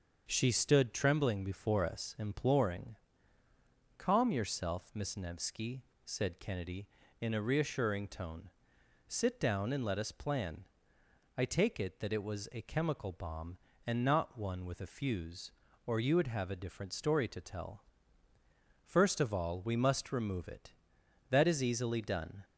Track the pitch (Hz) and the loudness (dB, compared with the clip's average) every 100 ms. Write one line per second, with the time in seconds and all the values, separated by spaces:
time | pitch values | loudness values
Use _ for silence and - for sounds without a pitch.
0 | _ _ - - 131 110 - 143 123 - | _ _ -4 2 2 2 6 6 6 2
1 | 139 151 139 101 95 95 - 104 85 - | 2 4 2 2 -2 -2 2 4 2 0
2 | - - 107 - 127 139 104 92 117 107 | -10 -6 -6 -2 2 4 2 0 -8 -16
3 | _ _ _ _ _ _ _ _ _ - | _ _ _ _ _ _ _ _ _ -8
4 | - 208 254 143 101 - 87 87 - 107 | 2 4 4 2 0 -2 -2 -2 -4 -6
5 | 98 - 87 87 - - 110 131 - _ | -4 -4 -6 -4 -8 -6 -6 -6 -12 _
6 | - - 98 - - 92 85 90 98 _ | -12 -2 -2 -2 -6 -4 -4 -6 -8 _
7 | - _ 117 110 107 143 147 - 113 101 | -20 _ -2 0 2 2 0 0 0 0
8 | 101 - 87 82 98 _ _ _ _ _ | -4 -6 -8 -8 -14 _ _ _ _ _
9 | _ - 247 - 131 98 104 139 110 95 | _ -2 -2 0 0 2 0 0 0 0
10 | 110 - - 143 90 82 95 _ _ _ | -2 -6 -4 -2 -2 -6 -14 _ _ _
11 | _ _ _ - 123 - 220 - 92 - | _ _ _ -2 0 2 2 2 -6 -4
12 | 104 107 101 104 98 120 - 160 165 139 | -2 -2 -2 -6 -6 -10 -4 -2 0 -2
13 | 101 90 85 80 80 92 _ _ - 117 | -6 -6 -6 -6 -8 -12 _ _ -4 0
14 | 127 156 - 120 101 90 90 85 95 - | 4 2 0 -4 -4 -4 -6 -6 -10 -4
15 | 139 101 82 87 - _ _ _ - 113 | -2 -2 -4 -10 -16 _ _ _ -4 0
16 | 123 170 139 113 92 95 92 - 98 - | 2 2 2 -2 -2 -4 -8 -8 -10 -4
17 | 147 156 113 - - 87 87 104 _ _ | 0 2 0 -4 -8 -8 -8 -12 _ _
18 | _ _ _ _ _ _ _ _ _ 170 | _ _ _ _ _ _ _ _ _ 4
19 | 190 - 127 101 85 90 98 117 131 135 | 4 4 0 0 -2 -2 -2 2 4 2
20 | - 131 107 90 - - - _ _ _ | -2 -2 0 -2 -4 -12 -16 _ _ _
21 | _ _ _ 131 165 151 127 117 120 117 | _ _ _ 4 4 4 0 0 0 -2
22 | 101 90 82 95 - | 0 -2 -4 -12 -16